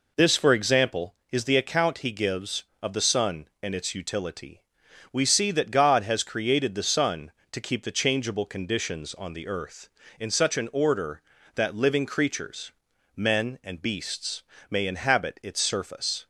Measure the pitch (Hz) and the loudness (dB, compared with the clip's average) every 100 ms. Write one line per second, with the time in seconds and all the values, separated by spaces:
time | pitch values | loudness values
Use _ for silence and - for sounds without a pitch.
0 | _ - 165 - 151 120 98 131 127 90 | _ 4 4 6 6 4 4 4 4 0
1 | 87 _ _ 127 120 135 127 165 170 - | -6 _ _ -4 4 2 4 2 2 0
2 | 127 104 101 92 98 - - _ 104 101 | -8 0 0 0 -4 -10 -10 _ -6 -2
3 | - 131 107 82 76 _ 104 92 - 98 | 0 2 0 -2 -12 _ -6 -6 -6 -8
4 | 87 104 87 - 69 - _ _ _ - | -6 -4 -4 -10 -18 -20 _ _ _ -20
5 | - 127 135 - 208 160 120 135 143 127 | -6 -2 2 2 2 0 2 4 6 4
6 | 104 113 - 113 110 143 131 98 - - | 2 -2 -2 -4 0 2 2 -2 0 2
7 | 135 82 76 _ _ - - 120 117 - | 0 -2 -10 _ _ -12 -4 -4 -2 0
8 | 139 135 117 104 101 101 92 95 - 85 | 2 2 -2 -4 -4 -6 -4 -4 -2 -6
9 | 73 - 92 82 78 92 76 - - _ | -8 -10 -10 -10 -6 -6 -8 -14 -20 _
10 | - - 110 - 160 139 117 139 151 113 | -20 -10 -4 2 2 0 -4 2 2 2
11 | 80 76 _ _ - - 107 107 135 143 | -2 -8 _ _ -10 -2 -2 4 2 2
12 | 139 - 143 - - - - _ _ _ | -2 0 0 -2 -10 -12 -16 _ _ _
13 | _ - 110 107 117 127 95 87 104 95 | _ -2 2 2 0 -6 -12 -6 -4 -4
14 | - - - - _ - - 101 98 92 | -6 -8 -8 -10 _ -20 -4 -2 -2 -2
15 | 135 127 87 - 104 - - 104 90 - | 2 4 2 -8 -10 -4 -2 -2 -6 -8
16 | - - | -6 -6